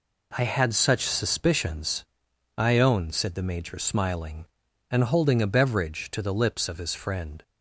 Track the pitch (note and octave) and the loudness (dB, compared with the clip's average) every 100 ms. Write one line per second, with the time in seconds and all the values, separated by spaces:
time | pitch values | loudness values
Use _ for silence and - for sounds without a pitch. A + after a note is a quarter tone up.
0 | _ _ _ - A#2+ C3 B2+ G#2+ - B2 | _ _ _ -4 -2 2 0 2 2 2
1 | - - G#2 - E3+ D#3 - D#2 D#2 - | 0 -4 -4 0 2 2 -2 -4 -6 -6
2 | - _ _ _ _ - A2+ A#2+ C3 G#2+ | -10 _ _ _ _ -2 2 6 6 4
3 | E2 - G2+ F2 F#2 F2 D#2+ F2 - A2 | 0 -4 -4 -2 -4 -4 -6 -6 -2 0
4 | F#2+ F2 D#2+ D#2+ D#2+ _ _ _ _ B2 | 0 -2 -6 -10 -14 _ _ _ _ 0
5 | A#2+ E3+ D3 A#2+ G#2 B2 C3+ G#2+ E2 D#2+ | 2 2 4 4 4 4 4 2 -2 -6
6 | - - G2 G2 A#2 - - E2 E2+ - | -8 -6 -2 0 0 0 -6 -6 -8 -6
7 | - F#2+ D#2+ D2+ _ _ | -4 -4 -6 -10 _ _